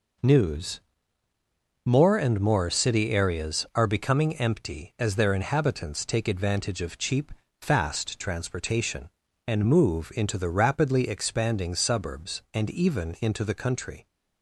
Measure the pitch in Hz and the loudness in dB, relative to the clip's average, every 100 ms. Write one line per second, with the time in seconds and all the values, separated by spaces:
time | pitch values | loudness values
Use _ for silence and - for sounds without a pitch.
0 | _ _ 123 143 87 76 - - _ _ | _ _ 4 6 4 -2 -8 -10 _ _
1 | _ _ _ _ _ _ _ _ 123 123 | _ _ _ _ _ _ _ _ 2 6
2 | 175 208 139 104 101 104 85 - 131 113 | 6 4 2 2 4 2 2 0 2 2
3 | 110 107 95 82 78 - - - 113 104 | 2 2 2 0 -4 -6 -4 -2 0 0
4 | - 135 156 - 117 107 - 73 85 - | 0 0 0 0 -2 -2 -8 -12 -12 -4
5 | 113 98 104 98 92 147 147 - 85 80 | -2 2 2 2 0 0 0 -2 -8 -8
6 | - 117 110 90 101 101 104 95 85 - | -2 -2 -2 -2 0 0 -2 -6 -6 -6
7 | - 131 147 - _ _ - 139 76 - | -2 -2 -4 -16 _ _ 0 0 0 -4
8 | - - - 85 - 95 - 113 - 69 | -8 -8 -6 -6 -8 -10 -2 -2 -2 -8
9 | 71 _ _ _ - 107 101 170 123 82 | -14 _ _ _ -4 0 4 6 4 0
10 | 80 - 104 98 90 87 120 - 143 131 | -4 -4 -2 -2 -2 4 2 4 2 2
11 | 117 104 - - 113 110 87 90 - 120 | 0 -4 -4 -2 0 0 -2 -2 0 0
12 | 87 69 82 - _ 113 107 - 180 127 | -2 -10 -10 -12 _ -4 -2 0 0 0
13 | 82 - 113 - 104 - 123 127 - - | -4 -2 -2 0 -2 -2 -2 -4 -6 -14
14 | _ _ _ _ | _ _ _ _